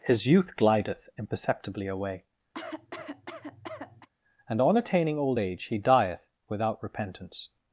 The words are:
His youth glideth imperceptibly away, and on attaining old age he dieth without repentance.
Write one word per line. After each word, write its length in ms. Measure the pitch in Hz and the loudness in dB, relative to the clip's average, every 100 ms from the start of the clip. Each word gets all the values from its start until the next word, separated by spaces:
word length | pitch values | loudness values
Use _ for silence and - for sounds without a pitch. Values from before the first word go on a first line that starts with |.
His 220 | - 117 | 2 2
youth 300 | 120 185 180 | 6 4 4
glideth 540 | - 107 110 101 - - | 2 4 4 0 -8 -10
imperceptibly 720 | - 104 110 - - - 104 | -12 -8 -4 -2 -2 -4 -6
away, 400 | 98 95 98 95 _ _ _ - - 311 _ 679 659 277 - 659 285 - - 622 - - - _ _ _ - | -6 -4 -4 -6 _ _ _ -14 -12 -14 _ -16 -14 -16 -16 -16 -18 -18 -16 -14 -16 -20 -20 _ _ _ -4
and 100 | 110 | 2
on 160 | 135 | 4
attaining 420 | 226 233 180 160 151 | 4 2 0 2 0
old 220 | 139 120 | 0 0
age 280 | 95 90 | -2 -4
he 120 | - 110 | -6 -2
dieth 540 | 117 131 95 85 _ _ _ | 4 4 4 -4 _ _ _
without 340 | 104 110 - | -4 -4 -4
repentance. 720 | - - 107 - 90 - - _ _ | -10 -8 -8 -10 -12 -10 -12 _ _